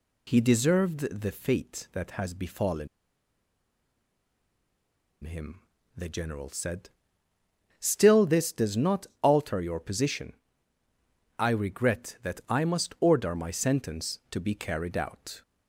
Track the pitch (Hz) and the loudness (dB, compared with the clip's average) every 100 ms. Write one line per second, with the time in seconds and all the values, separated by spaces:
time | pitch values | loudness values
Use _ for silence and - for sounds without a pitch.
0 | _ _ - 120 120 117 139 180 190 151 | _ _ 2 4 6 4 4 2 2 -2
1 | 139 104 101 - - 110 - - - 95 | -6 -4 -6 -6 -2 -2 -2 -16 -10 -8
2 | 87 - 92 90 90 - 101 78 76 _ | -8 -6 -8 -6 -10 -4 -2 -2 -8 _
3 | _ _ _ _ _ _ _ _ _ _ | _ _ _ _ _ _ _ _ _ _
4 | _ _ _ _ _ _ _ _ _ _ | _ _ _ _ _ _ _ _ _ _
5 | _ _ 73 82 73 90 _ _ _ - | _ _ -12 -10 -10 -14 _ _ _ -12
6 | 85 80 80 73 69 - 87 90 - _ | -10 -8 -8 -8 -10 -8 -8 -10 -14 _
7 | _ _ _ _ _ _ _ _ - - | _ _ _ _ _ _ _ _ -6 6
8 | 208 214 185 165 160 - 110 104 104 98 | 8 8 6 2 0 -2 0 2 0 -2
9 | - _ 139 147 - 98 85 82 - 101 | -6 _ 4 4 2 -4 -4 -6 -6 -2
10 | 139 - - - _ _ _ _ _ _ | -2 -2 -12 -18 _ _ _ _ _ _
11 | _ _ _ - 117 113 101 - 123 104 | _ _ _ -2 0 2 0 2 0 0
12 | - - 90 - - 123 165 175 - - | -6 -10 -8 -8 -2 0 0 -2 -6 2
13 | 170 151 92 87 82 - 131 139 - 80 | 4 4 2 -4 -6 -2 0 0 -2 -8
14 | - - _ 104 95 104 - 80 90 92 | -8 -10 _ -6 -4 -4 -4 -4 -4 -4
15 | 78 - - - _ _ | -6 -10 -18 -18 _ _